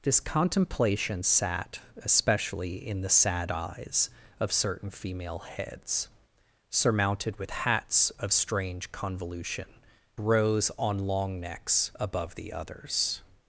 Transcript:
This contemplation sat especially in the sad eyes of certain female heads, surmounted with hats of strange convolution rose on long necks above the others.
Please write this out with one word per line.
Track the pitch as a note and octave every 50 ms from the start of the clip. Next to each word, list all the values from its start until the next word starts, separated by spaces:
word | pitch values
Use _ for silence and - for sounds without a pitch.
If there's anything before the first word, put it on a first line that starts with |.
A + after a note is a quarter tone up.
| -
This | C#3+ C3 -
contemplation | - - - D3+ E3+ F3+ - G3 F#3 - - - B2 G#2 G2+ - - - G#2 F2+
sat | - - - - - F2 F2 F2 - - - - - - -
especially | - - - - - - A#2 G#2+ G2+ - - - F2 F2+ F2+ F2+
in | G2+ - A2+ G2+ F#2+
the | F#2+ F#2+
sad | - - - G2+ F2 F2 F2 F2
eyes | E2+ E2 E2 - - - - - - - - - - - - - - -
of | G#2+ G2+
certain | - - - G2+ F2+ - - G2
female | - - - F#2+ F#2 F#2 F2 E2+ E2 E2
heads, | - - - - - - A#1 - - - - - - - - - _ _ _ _ _ _ _ _ _ _
surmounted | - - - B2+ A2 G#2 G2+ G2 G2+ - - A2 G#2+
with | - G2 -
hats | - - - B2 A#2 - - - - - - -
of | - - A#2 G2
strange | - - - - A2+ G2 F#2 F#2 F2+ F2+ - -
convolution | - - - F#2+ F#2 F#2 F2+ E2+ F2 F2 E2+ - - - F2+ - - - _ - - _ _ _ _ -
rose | G#2 A2 A2+ A2 G#2+ A2 G#2+ G#2+ G#2 - -
on | - A#2+ G#2+ G#2 G2 G2
long | F#2+ F#2+ F#2+ G2 F#2+ F#2+ F2+
necks | F2 E2+ E2+ - - - - - - - -
above | - A2 G2+ - F2+ E2 E2 -
the | - F2+ F2
others. | E2 E2 D#2+ - - - - - - - - - - - - - - _ _